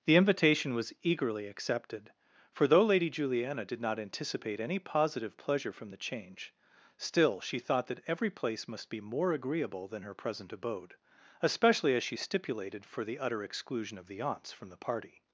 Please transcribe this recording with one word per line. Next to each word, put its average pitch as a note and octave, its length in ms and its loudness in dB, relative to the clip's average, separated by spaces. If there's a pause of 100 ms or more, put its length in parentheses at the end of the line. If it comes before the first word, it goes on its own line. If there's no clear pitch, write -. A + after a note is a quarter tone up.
The D#3 100 8
invitation E3 580 6
was A#2 200 -2 (100)
eagerly B2+ 420 0
accepted; A2 640 -6 (400)
for - 140 4
though D#3 180 8
Lady F#3+ 240 4
Juliana C3 580 -2
did A#2 140 -6
not A2 200 0
anticipate G#2+ 600 -6
any C#3+ 200 -2
positive D3+ 580 -2
pleasure C#3+ 340 -2
from G2+ 200 -12
the G2 80 -14
change, F#2+ 560 -10 (420)
still B2+ 460 2
she - 160 -6
thought B2+ 300 0
that B2 200 -6
every F3+ 220 0
place - 360 -4
must A2 220 -12
be A2 140 -8
more C#3+ 320 0
agreeable C3 540 -4
than G2+ 160 -8
her G2+ 100 -10
present G#2 400 -6
abode, G2 400 -6 (480)
especially E3 540 4
as A#2 80 2
she - 120 -6
stipulated G#2 680 -6
for - 180 -6
the A2+ 160 -6
utter A#2 240 -2
exclusion G#2+ 540 -6
of F#2 80 -16
the G2 160 -10
aunts - 320 -6
from F#2+ 160 -16
the F2+ 80 -18
party. - 420 -8 (140)